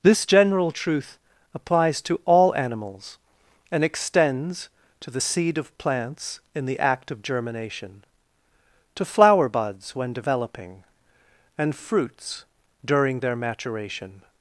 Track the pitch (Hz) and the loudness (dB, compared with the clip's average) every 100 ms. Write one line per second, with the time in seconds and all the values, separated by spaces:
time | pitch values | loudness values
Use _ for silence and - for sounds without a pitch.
0 | 185 220 - 196 202 190 170 - - 151 | 6 4 4 6 6 2 0 -2 -2 -2
1 | - - _ _ _ - - 170 165 147 | -4 -20 _ _ _ -18 0 2 2 0
2 | - 170 - 175 185 - 127 113 104 98 | -4 -4 4 6 6 4 -2 -4 -8 -12
3 | - - _ _ _ _ _ 160 156 - | -18 -20 _ _ _ _ _ -2 -2 -2
4 | - 185 151 131 165 175 - _ _ _ | 0 2 2 0 -6 -10 -14 _ _ _
5 | - 127 - 180 170 156 156 - 151 127 | -8 -6 -2 -2 -2 -2 -8 -6 -4 -2
6 | 117 151 - - _ 151 131 135 143 127 | -4 -8 -12 -14 _ -8 -6 0 0 0
7 | - 117 101 127 117 117 113 - 95 98 | -6 -12 -6 -4 -4 -8 -10 -12 -14 -18
8 | _ _ _ _ _ _ _ _ _ - | _ _ _ _ _ _ _ _ _ -10
9 | 185 - 208 196 135 117 107 95 - 131 | -4 6 8 8 2 0 -4 -8 -12 -8
10 | 127 123 143 127 117 - 90 95 _ _ | -6 -4 -2 -2 -4 -10 -16 -18 _ _
11 | _ _ _ _ _ - 151 143 - 214 | _ _ _ _ _ -4 -4 -4 -2 -2
12 | 127 _ - - - _ _ _ 135 143 | -2 _ -16 -16 -16 _ _ _ -2 0
13 | 135 127 127 120 120 117 127 110 104 - | 0 -2 -4 -4 -6 -6 -8 -8 -10 -12
14 | 95 95 _ _ | -14 -18 _ _